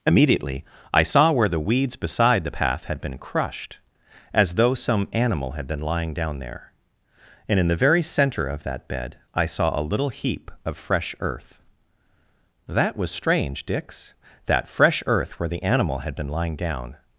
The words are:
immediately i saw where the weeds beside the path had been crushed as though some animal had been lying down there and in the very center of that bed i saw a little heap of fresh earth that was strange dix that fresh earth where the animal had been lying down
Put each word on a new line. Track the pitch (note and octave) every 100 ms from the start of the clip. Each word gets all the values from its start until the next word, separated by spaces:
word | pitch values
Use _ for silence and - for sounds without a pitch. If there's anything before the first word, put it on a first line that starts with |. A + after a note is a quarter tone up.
immediately | - F2+ C#3+ G#2 C#2+ C2+ - - -
i | -
saw | E2 C#3+ D#3+
where | C#3 G#2
the | E2
weeds | D#2+ B2 C3
beside | - E2 - A#2 A2
the | D#2+
path | - C2+ C2+
had | - D2
been | C#2 C2
crushed | - E3 A2 - - - _ _ _ - _
as | A2 F#2
though | F2 A#2+
some | B2+ - G#2+ G2
animal | A2+ A#2+ E2 C2+
had | D2+ C2+
been | D2
lying | D#2 E2+ E2
down | D#2 D#2+ C#2
there | B1 - - _ _ _ _ _ - - -
and | F#2+
in | F2
the |
very | E2+ C3+ E3+
center | D#3+ - C#3 - C#2
of | D2+
that | - B1+ _
bed | C2 A#1+ - _
i | -
saw | E2 - E2 D2
a | D2+
little | G#2+ C#3
heap | - C3+ - - -
of | E2+ D2+
fresh | - F2+ - -
earth | F2 A#1+ - - _ _ _ _ _ _ _ _ _ _
that | - F2 F#3+
was | - F2
strange | - - F3 D2 C#2
dix | - A2 - - - _ - -
that | - C2+ -
fresh | - D3+ -
earth | - G#2+ - -
where | E2
the | E2+
animal | F#2+ A#2+ F#2 C2+
had | D2+
been | C#2+ C#2+
lying | D#2 E2+
down | D#2 E2+ C2+ B1 - _